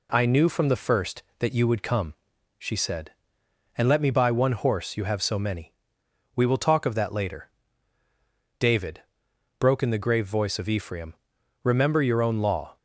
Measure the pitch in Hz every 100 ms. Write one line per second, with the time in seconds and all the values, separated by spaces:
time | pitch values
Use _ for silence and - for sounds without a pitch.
0 | _ 117 120 131 165 - 147 123 - 110
1 | 87 - _ _ 120 123 120 120 - 117
2 | 80 - _ _ _ _ - 104 - 85
3 | 78 _ _ _ _ _ _ - 120 151
4 | 147 127 123 120 131 117 139 98 - -
5 | 98 101 - 104 104 87 82 _ _ _
6 | _ _ _ - 123 131 - 156 135 110
7 | 101 101 95 73 - _ _ _ _ _
8 | _ _ _ _ _ _ 120 113 87 78
9 | _ _ _ _ _ _ 127 131 123 110
10 | 110 117 98 107 104 - 95 107 - 87
11 | 82 - _ _ _ _ 123 123 143 156
12 | 135 117 117 113 104 85 73 -